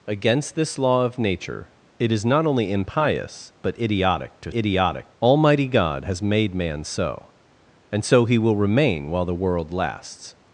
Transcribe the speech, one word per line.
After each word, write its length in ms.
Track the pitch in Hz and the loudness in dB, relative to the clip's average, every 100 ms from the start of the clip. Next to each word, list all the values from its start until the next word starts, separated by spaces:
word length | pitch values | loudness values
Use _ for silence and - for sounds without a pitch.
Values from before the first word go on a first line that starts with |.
| - | -8
Against 480 | 101 113 127 143 | -2 2 0 0
this 240 | 160 156 - | -4 -4 0
law 260 | 131 127 | 2 2
of 140 | 123 120 | 0 0
Nature 500 | 107 87 - 53 - _ _ _ | 0 -2 -6 -12 -14 _ _ _
it 120 | 117 | 0
is 140 | 110 | 0
not 220 | 113 143 160 | 2 2 2
only 240 | 131 98 | 0 0
impious 800 | 101 98 156 151 76 - - - _ | -2 -2 -2 0 -2 -6 -14 -20 _
but 160 | - - | -6 -2
idiotic 640 | 117 101 92 85 65 _ | -2 2 2 0 -4 _
to 100 | 87 | -8
idiotic. 640 | 117 107 92 92 67 - _ | -4 0 2 0 -2 -12 _
Almighty 460 | 117 147 151 147 131 | 4 4 4 2 2
God 380 | 123 82 69 | 2 2 -2
has 180 | 76 90 | -4 -4
made 320 | 104 107 107 | 0 2 0
man 300 | 90 85 76 | -2 -4 -6
so, 480 | 76 - 82 - - _ _ _ _ _ _ | -8 -4 -4 -6 -16 _ _ _ _ _ _
and 140 | 104 | -4
so 200 | - 127 | 4 4
he 120 | 117 117 | 6 4
will 200 | 113 104 | 2 2
remain 520 | 101 113 147 80 71 | 2 2 2 0 -2
while 160 | 87 | -4
the 80 | 90 | -2
world 400 | 87 92 87 80 | -2 0 -2 -4
lasts. 640 | 87 80 50 - - - - _ | -4 -4 -6 -16 -18 -20 -20 _